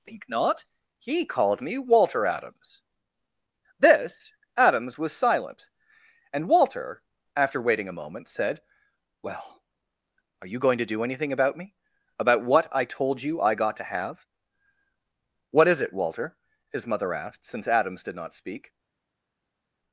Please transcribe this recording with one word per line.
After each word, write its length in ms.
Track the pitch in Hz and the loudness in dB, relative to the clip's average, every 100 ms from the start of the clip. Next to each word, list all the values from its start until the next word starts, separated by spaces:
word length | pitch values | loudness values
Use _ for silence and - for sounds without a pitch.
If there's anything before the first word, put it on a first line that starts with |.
"Think 220 | - 110 - | -18 -20 -8
not? 380 | 113 190 - - _ _ _ | -2 -2 -2 -10 _ _ _
He 260 | - 330 | -6 -4
called 360 | - - 101 101 | -2 0 2 0
me 160 | 139 254 | -4 -8
'Walter 480 | 254 226 190 120 | 4 4 4 2
Adams.'" 560 | 98 85 - _ - - _ _ _ _ _ _ _ _ _ _ | 0 -2 -8 _ -20 -20 _ _ _ _ _ _ _ _ _ _
this 540 | 302 131 143 - - _ _ | 6 6 2 -8 -10 _ _
Adams 440 | - 240 123 123 120 | 4 4 4 -4 -6
was 120 | 156 | -4
silent; 580 | - 240 165 82 52 - _ _ _ _ _ _ | 0 2 2 -2 -12 -20 _ _ _ _ _ _
and 160 | 143 175 | -6 2
Walter, 560 | 349 285 87 65 - _ _ _ | 4 4 0 -10 -12 _ _ _
after 260 | 143 135 135 | 0 0 2
waiting 260 | 120 107 95 | 2 0 -2
a 60 | |
moment, 360 | 85 76 95 131 | -8 -10 -12 -8
said: 320 | - 107 151 _ _ _ _ _ _ | -2 -2 -4 _ _ _ _ _ _
"Well, 420 | 101 - - - _ _ _ _ _ _ _ _ | -12 -12 -14 -20 _ _ _ _ _ _ _ _
are 60 | 92 | -12
you 120 | 120 | 0
going 180 | 131 120 | 2 2
to 80 | |
do 180 | 107 107 | -2 -2
anything 280 | 120 131 147 | -4 -4 -4
about 240 | 127 135 160 | 0 0 0
me? 180 | 196 _ _ _ _ - | -14 _ _ _ _ -2
About 240 | 113 120 | 2 2
what 240 | 120 147 156 | 6 4 4
I 140 | 135 | -2
told 360 | 127 - 135 131 | -4 -2 -2 -2
you 200 | 143 160 | -4 0
I 140 | 104 | 0
got 220 | 110 107 104 | 2 0 -2
to 60 | |
have?" 420 | 95 95 98 160 _ _ _ _ _ _ _ _ _ _ _ _ _ | -6 -6 -6 -10 _ _ _ _ _ _ _ _ _ _ _ _ _
"What 180 | 139 165 | 4 6
is 140 | 160 | 4
it, 120 | 120 | -2
Walter?" 440 | 95 85 98 147 _ _ _ _ | -4 -4 -4 -10 _ _ _ _
his 160 | 131 117 | -10 -4
mother 260 | 104 98 | -2 -2
asked, 320 | 80 90 - | -4 -8 -12
since 220 | - 117 104 | -10 -6 0
Adams 360 | 113 95 90 | 2 0 -6
did 120 | - | -10
not 180 | 87 82 | -10 -12
speak. 400 | - - 107 - _ _ _ _ _ _ _ _ _ _ _ _ | -10 -12 -12 -16 _ _ _ _ _ _ _ _ _ _ _ _